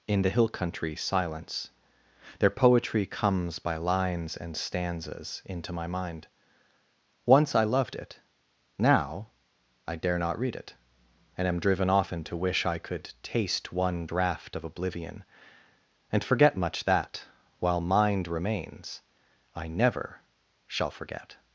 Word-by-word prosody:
In 100 -2 +2
the 95 - +4
hill 115 +3 +4
country 85 -6 -4
silence, 85 -4 -2 0.7
their - - +6
poetry 120 -4 +5
comes 90 -5 -1
by 85 -2 -3
lines 90 -1 -1
and 80 -1 -9
stanzas 85 -1 -5
into 90 -2 -7
my 85 -1 -4
mind: 90 -3 -6 1.0
once 140 +3 +7
I 110 - +6
loved 130 +3 +1
it; - - -12 0.6
now 105 +2 +3 0.6
I 85 - -4
dare 90 +2 0
not 85 +1 -1
read 125 -1 -1
it, - - -12 0.6
and 90 0 +1
am 85 -1 0
driven 95 0 +2
often 95 -4 +2
to 85 - -6
wish 90 +1 +1
I 85 -2 0
could - - -8
taste - - -1
one 90 -2 -1
draught 90 +2 -2
of 80 - -6
oblivion, 85 +1 -6 0.9
and - - +3
forget 145 -9 +6
much 85 -2 -2
that, - - +1 0.3
while 90 -1 +1
mind 95 +1 +3
remains, 85 +2 -4 0.6
I 80 -1 -6
never 110 +9 0 0.5
shall - - -1
forget. - - -12
90 Hz, 135 wpm, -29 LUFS, 85-100 Hz, 1.0 s, once